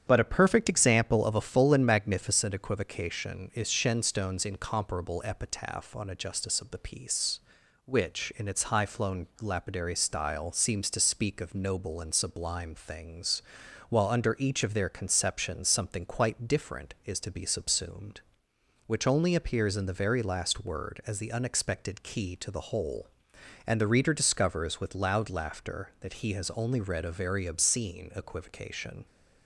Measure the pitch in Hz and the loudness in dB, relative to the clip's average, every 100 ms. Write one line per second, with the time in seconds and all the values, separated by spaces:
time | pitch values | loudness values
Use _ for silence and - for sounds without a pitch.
0 | - 123 110 - 185 226 - 180 127 113 | 8 6 8 6 8 8 4 6 8 8
1 | 117 113 110 107 - 127 143 143 123 107 | 6 4 4 0 2 6 8 8 6 4
2 | 104 92 - - 107 98 - 104 98 - | 4 -2 2 0 2 -4 -4 -4 -4 -4
3 | 87 - 98 90 95 - 107 - 127 117 | -6 -4 -6 -8 -8 -6 -2 2 2 2
4 | 107 - 95 95 104 98 - 110 104 90 | 0 0 -2 -2 -4 -4 -2 -2 -2 -4
5 | 87 87 104 - - - - - - 117 | -2 -4 -4 -6 -8 -8 -6 -8 -8 -10
6 | 101 92 95 - - - - - - - | -8 -6 -6 -4 -2 -4 -4 -10 -10 -12
7 | 127 - - - _ - _ _ - 127 | -4 -2 -2 -4 _ -20 _ _ 0 2
8 | 85 - - - 101 92 - 110 101 - | 2 -4 -8 -6 -4 -2 2 2 2 0
9 | 101 92 85 - 107 90 - 92 85 85 | -2 -2 -6 -6 -2 -2 -2 -4 -2 0
10 | - 78 73 78 85 - - 104 95 110 | 0 0 -2 -2 -4 0 0 0 -2 2
11 | - - 104 - 85 98 95 92 92 80 | 0 2 -2 -2 -8 -4 -2 -2 -4 -6
12 | 82 - 87 - 85 87 82 80 - 78 | -2 -2 -2 -4 -4 -4 -6 -12 -12 -12
13 | 80 85 92 - - - - - - 117 | -12 -8 -4 -4 -6 -20 -18 -20 0 2
14 | 101 120 113 113 135 - 107 104 90 - | 4 2 2 0 -2 0 -2 0 -2 -4
15 | 98 - 98 - - 87 90 - 95 92 | 0 2 0 -2 -6 -2 0 0 0 -6
16 | 90 - 117 107 117 147 - 65 71 - | -6 0 0 0 -2 -2 -2 -12 -12 -12
17 | - 95 107 87 90 - - - 87 90 | -8 -6 -6 -6 -4 -4 0 -2 -2 -10
18 | 104 - _ _ _ _ _ _ - 110 | -14 -16 _ _ _ _ _ _ -4 2
19 | 131 143 175 170 - 120 104 101 95 87 | 4 4 4 2 2 2 2 2 -2 0
20 | 101 127 101 90 87 - 101 80 - - | 2 2 0 -2 0 -2 -2 -6 -6 -10
21 | - 104 110 117 123 - - 95 - 95 | -8 -6 -4 -4 -2 0 0 -2 -4 -8
22 | - - 95 90 - 92 - 113 78 57 | -6 -4 -4 -6 -8 -8 -4 -2 -2 -6
23 | - _ _ - - - - 113 107 120 | -10 _ _ -20 -20 -12 -2 2 6 6
24 | 143 151 - - 95 80 82 - 95 92 | 4 2 2 4 2 2 -4 -4 -6 -2
25 | 95 104 104 90 76 - - 87 95 _ | 2 2 0 -4 -4 -8 -10 -8 -10 _
26 | 95 - 110 98 90 - 113 127 95 82 | -12 -4 -4 -2 -4 -2 0 0 0 -2
27 | 85 85 90 98 87 80 - 123 107 87 | -2 -4 -2 0 -2 2 2 2 -2 -8
28 | 85 98 - 87 - - - - - - | -10 -10 -8 -10 -10 -14 -10 -10 -10 -12
29 | 107 _ _ _ | -16 _ _ _